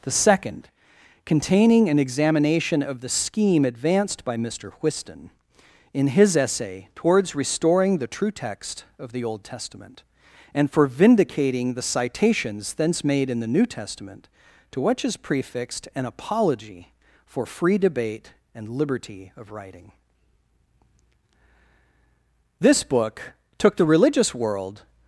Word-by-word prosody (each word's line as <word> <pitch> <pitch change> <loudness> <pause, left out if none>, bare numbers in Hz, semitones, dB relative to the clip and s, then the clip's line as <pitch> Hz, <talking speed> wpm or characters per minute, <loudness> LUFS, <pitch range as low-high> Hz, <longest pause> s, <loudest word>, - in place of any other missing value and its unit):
The 135 - -7
second 195 - +2 0.5
containing 210 +8 +4
an 145 -3 +2
examination 150 +3 +1
of 140 -3 -8
the 125 - -10
scheme 195 - +2
advanced 160 - -1
by 125 - -4
Mister 115 -1 -7
Whiston, 155 -2 -5 0.6
in 140 0 +1
his 200 +4 +5
essay 110 -9 -2
towards 175 0 +2
restoring 180 +6 +1
the - - -6
true 205 +2 -4
text - - -10
of 130 - -14
the 125 0 -7
Old 110 -4 -7
Testament, - - -14 0.5
and 145 -1 +1
for 150 -2 +4
vindicating 135 - +3
the 125 - -8
citations 120 - -1
thence 160 +1 -2
made 140 -2 0
in 120 -2 -3
the 115 - -6
New 205 - +2
Testament, - - -13 0.4
to - - -6
which 255 +4 0
is 235 -8 -3
prefixed 125 -4 -6
an 135 -2 -5
apology 110 - -4 0.3
for - - -6
free 180 +4 0
debate 120 - -3 0.2
and 110 -2 -13
liberty 120 -8 -6
of 110 -3 -19
writing. 95 -4 -17 2.7
This 265 +7 +5
book 115 -6 -3 0.3
took 210 - +4
the 185 - +3
religious 230 - +4
world 105 -4 -6
140 Hz, 130 wpm, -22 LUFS, 120-185 Hz, 2.7 s, his